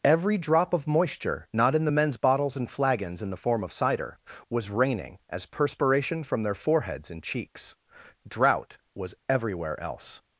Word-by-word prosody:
Every 185 +8 +5
drop 165 +2 +3
of 160 -4 0
moisture 155 +1 +1
not 120 +5 +4
in 155 - +3
the 150 - +2
men's 150 -4 +2
bottles 135 +3 +3
and 125 -3 -4
flagons 105 -10 -1
in 95 - -4
the - - -5
form 115 0 0
of - - -7
cider - - -1 0.3
was 115 -4 -2
raining 110 -4 0
as 90 0 -6
perspiration 145 - +1
from 130 -6 -2
their 105 -1 -1
foreheads 155 +6 -1
and 80 -1 -11
cheeks. - - -6 0.5
Drought - - +2 0.2
was 95 -2 -7
everywhere 100 -12 -1
else. - - -8
130 Hz, 165 wpm, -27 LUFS, 105-150 Hz, 0.5 s, Every